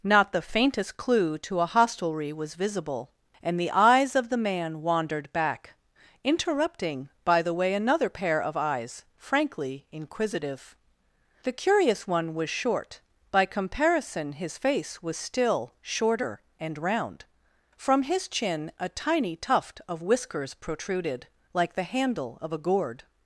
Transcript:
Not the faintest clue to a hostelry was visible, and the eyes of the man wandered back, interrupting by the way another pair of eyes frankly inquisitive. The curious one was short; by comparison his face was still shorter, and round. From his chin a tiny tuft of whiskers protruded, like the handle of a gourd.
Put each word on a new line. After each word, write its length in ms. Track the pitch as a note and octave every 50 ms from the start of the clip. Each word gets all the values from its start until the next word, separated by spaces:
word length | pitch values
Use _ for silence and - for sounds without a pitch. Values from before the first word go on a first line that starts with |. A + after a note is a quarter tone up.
| -
Not 280 | G3 G#3 G#3 G3 -
the 100 | - F3
faintest 560 | - - - A3 B3 C#4 - A3 F#3+ - -
clue 400 | - - - B3 A3+ F3+ D#3+ D#3 D3+
to 200 | - - G3 F3
a 80 | E3+
hostelry 680 | E3 - A#3 A#3 A#3 - - F3+ E3 D#3 D#3 D3+ C#3+ D3+
was 220 | D#3 D#3 D3+ D3+
visible, 560 | E3 F#3+ G#3 G3+ G3 D#3 D3+ C#3 A#2 B2 _ _ _ _ _ _ _ -
and 160 | E3 F3 F3
the 100 | F3 -
eyes 460 | - F#3 G#3 A#3 B3 C4 C#4 B3+ -
of 140 | C4+ A#3+ A#3
the 80 | B3+
man 440 | A#3 A3 G3+ F#3+ F3 E3+ D#3+ D#3+ D#3
wandered 500 | D#3 E3+ E3+ E3 D#3+ D3+ D#3 D3+ C#3+ C#3+
back, 440 | - E3+ D#3 D3+ B2 - - - - _ _ _ _ _ - - _ _ -
interrupting 840 | B3+ D#4 E4 - F4+ D4+ C#4 D#4 E4+ _ - G3 E3 D3 B2+ C#3 - _ _ _
by 200 | F3 F3 E3+ E3
the 100 | F3 E3+
way 220 | F3 F3+ F#3 G3
another 340 | G3+ G#3+ A#3+ C#4+ E4 C4+ G3
pair 320 | _ - G3+ E3+ D#3 D#3
of 160 | F2+ D3 D#3
eyes 480 | D#3 D3 D3+ C#3+ B2 A#2 B2 - - _ _ _
frankly 680 | _ - - C4+ C#4+ D#4 C#4 - - C#3+ C3 C3+ C#3+ _ _
inquisitive. 840 | - D#3 D#3 - - - A3 G#3 F#3+ E3+ D3+ C#3 C3+ B2+ - - - _ _ _ _ _ _ _ _ _ _ _ _ _ _
The 80 | B3+
curious 560 | B3 - - F#4 G4+ G#4 F#4 C4 G3+ - -
one 260 | - F3 E3 E3 E3 D#3+
was 160 | D#3+ D#3+ D3
short; 500 | - - - B3+ G#3 D3+ - _ - - _ _ _ _ _ _
by 160 | - G3 F#3+
comparison 880 | F#3+ - G#3+ F#3+ F3+ - A#3+ D4 E4 F4 D#4 - - - F3 D3+ C#3+ C#3+
his 240 | C#3+ F#3 D#3 -
face 460 | - - C4+ C#4+ A3 D3+ - - - -
was 140 | E3 D#3+
still 580 | - - - - B3+ B3 A#3 F#3+ C3 A2+ - _ _ _
shorter, 580 | - - - A3+ A3 A3+ G3+ D#3+ A#2+ G#2 - _ _ _ _
and 200 | D#3+ D#3+ D#3 D3+
round. 460 | D#3 F3+ A3 A3+ D#3 G#2 E2 - - _ _ _ _ _ _ _ _ _ _
From 240 | _ - - C4+ C#4
his 260 | C4 C4+ F4 F#4 -
chin 440 | - - - A#3+ F#3+ E3 D3+ D3+ E3 _ -
a 100 | F#3 F3+
tiny 460 | _ - - D4+ E4 E4 B3 F3+ E3
tuft 460 | - - - C4 F#3+ - - - - -
of 140 | - F3 D#3+
whiskers 540 | E3+ F#3 A#3 B3+ - - - D#3 C#3 C3+ -
protruded, 720 | _ - - D#3 - - - F#3+ F#3 E3+ D#3 B2+ B2 - _ _ _ _ _ -
like 220 | F3+ F3 F3 _
the 80 | - F3+
handle 560 | - A3+ C4 C4+ C4 A#3 D#3 C3+ A#2 B2 -
of 100 | - D#3
a 60 | D#3+
gourd. 460 | D#3 D3 E3+ F#3+ G3+ E3+ B2 A#2 C3 - _ _ _ _